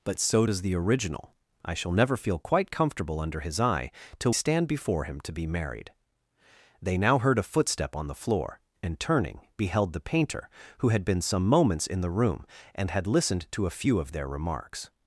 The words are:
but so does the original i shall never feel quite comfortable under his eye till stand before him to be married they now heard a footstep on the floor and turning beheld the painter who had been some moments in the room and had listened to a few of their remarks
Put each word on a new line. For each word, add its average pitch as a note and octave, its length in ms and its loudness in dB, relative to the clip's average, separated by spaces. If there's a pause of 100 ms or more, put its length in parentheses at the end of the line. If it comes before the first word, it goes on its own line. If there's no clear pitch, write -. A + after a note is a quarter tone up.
but G2+ 160 -4
so A2+ 280 4
does G2+ 160 0
the F#2 140 0
original F2+ 580 0 (320)
i F2 100 -4
shall - 160 -4
never A#2+ 260 4
feel F2+ 220 -2
quite F#3 320 0
comfortable D#2+ 500 -2
under D#2 200 -4
his D#2+ 180 -4
eye F2+ 320 0 (280)
till B2 140 2
stand D#3+ 360 0
before G#2 380 -2
him C#2+ 160 -8
to - 100 -10
be E2 160 -4
married D#2+ 440 -6 (880)
they F#2 160 0
now A2 200 6
heard B2+ 220 4
a - 120 -4
footstep - 440 0
on D2+ 120 -4
the C#2+ 140 -10
floor F2 380 -2 (240)
and E2+ 160 -4
turning G#2 400 0 (160)
beheld F#2+ 380 0
the D#2+ 160 -8
painter - 380 0 (320)
who B2+ 100 4
had A2 140 2
been F2+ 180 2
some F#2+ 260 2
moments A2+ 400 4
in F#2 140 -2
the F2 100 -2
room G2 340 0 (300)
and F#2 160 -2
had F#2+ 160 -2
listened G#2 460 0
to G#2 120 -2
a E2+ 60 -2
few C3 260 0
of D2+ 140 -2
their D2 160 -6
remarks D2 640 -6 (160)